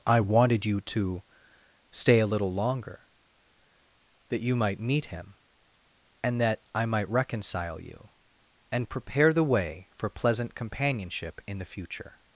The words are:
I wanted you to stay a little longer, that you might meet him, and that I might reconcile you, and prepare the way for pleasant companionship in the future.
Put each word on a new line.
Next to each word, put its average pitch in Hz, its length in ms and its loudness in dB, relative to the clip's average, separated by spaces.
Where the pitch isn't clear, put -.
I 117 140 6
wanted 110 460 4
you 101 160 0
to 92 420 -4
stay - 280 6
a 110 80 4
little 101 260 0
longer, 113 480 -4
that 120 120 -2
you 123 140 0
might 104 240 0
meet 127 260 -2
him, 87 300 -12
and 123 160 0
that 113 220 0
I 113 120 0
might 107 240 -2
reconcile 95 720 -2
you, - 300 -18
and 120 180 -2
prepare 147 440 2
the 160 100 4
way 90 440 0
for 107 120 -4
pleasant 117 460 0
companionship 110 920 -6
in 101 120 -6
the 92 60 -6
future. - 560 -12